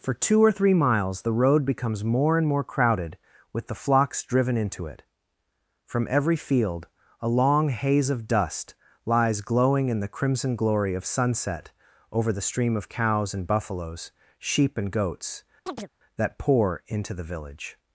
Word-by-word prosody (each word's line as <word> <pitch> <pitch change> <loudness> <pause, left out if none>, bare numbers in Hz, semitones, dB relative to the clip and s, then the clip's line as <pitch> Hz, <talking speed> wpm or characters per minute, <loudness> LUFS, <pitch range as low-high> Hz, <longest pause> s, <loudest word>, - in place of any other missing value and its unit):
For 130 - -3
two 215 - +4
or 220 - +8
three 200 -1 +3
miles 110 - +2
the 115 - -1
road 135 +5 +4
becomes 115 -6 -3
more 140 +8 +3
and 160 -2 +2
more 140 -1 +1
crowded 110 - 0 0.3
with - - -6
the - - -5
flocks 135 0 +2
driven 125 -1 +1
into 100 -6 -4
it 75 - -13 0.8
from 120 -1 -3
every 145 +5 +2
field, 100 - -1 0.3
a 115 - -3
long 140 +6 +3
haze 140 +2 +1
of 125 -6 -3
dust - - -1 0.3
lies 115 -2 +2
glowing 130 +4 +2
in 110 -3 -1
the 100 0 -7
crimson 130 -2 -1
glory 105 -3 0
of 95 0 -5
sunset 115 - -2 0.4
over 115 0 +1
the 100 -1 -2
stream 120 -3 0
of 100 - -8
cows 105 -3 -1
and 95 -3 -5
buffaloes, 90 -5 -4 0.3
sheep 140 -4 +1
and 100 -2 -3
goats, 95 -6 -4 0.7
that - - -3
pour 110 -11 +2
into 105 0 -5
the 90 -3 -10
village. 75 -3 -10
115 Hz, 165 wpm, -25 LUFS, 100-135 Hz, 0.8 s, or